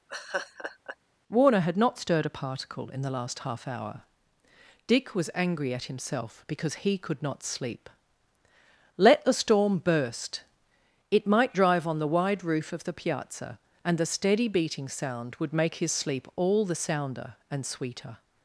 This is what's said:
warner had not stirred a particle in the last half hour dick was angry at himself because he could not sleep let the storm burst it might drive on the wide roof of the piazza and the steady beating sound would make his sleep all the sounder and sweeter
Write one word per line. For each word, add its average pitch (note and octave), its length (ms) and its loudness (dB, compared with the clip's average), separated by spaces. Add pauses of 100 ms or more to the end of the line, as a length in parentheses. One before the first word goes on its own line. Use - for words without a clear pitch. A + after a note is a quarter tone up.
(1300)
warner A#3 320 6
had E3+ 160 0
not A#3+ 220 2
stirred D#3 280 2
a D3 40 -2
particle C3 600 -8
in C3 120 -6
the C#3 80 -2
last B2 300 -6
half A#2+ 260 -6
hour A2 360 -8 (840)
dick B3+ 300 2
was E3+ 180 -2
angry E3 400 0
at A#2+ 100 -6
himself - 640 -8
because - 400 -4
he G3 120 2
could - 240 -6
not D3 200 -6
sleep - 480 -8 (1040)
let A3 280 8
the C4 100 4
storm G#3 440 2
burst D3 640 0 (680)
it G#3 160 4
might A3 280 4
drive F3+ 320 4
on D#3+ 120 -2
the D3+ 100 0
wide F#3 360 2
roof D#3+ 280 -2
of E3+ 120 -8
the E3+ 100 -6
piazza - 640 -6 (260)
and E3+ 140 2
the E3 80 2
steady G#3+ 420 2
beating D#3+ 400 -2
sound B2 480 -6
would D3+ 180 -4
make D#3+ 220 0
his D#3+ 160 -2
sleep - 440 -4
all G3+ 280 2
the F3 120 -2
sounder C3 600 -6 (140)
and C#3 160 -4
sweeter A#2+ 520 -10 (260)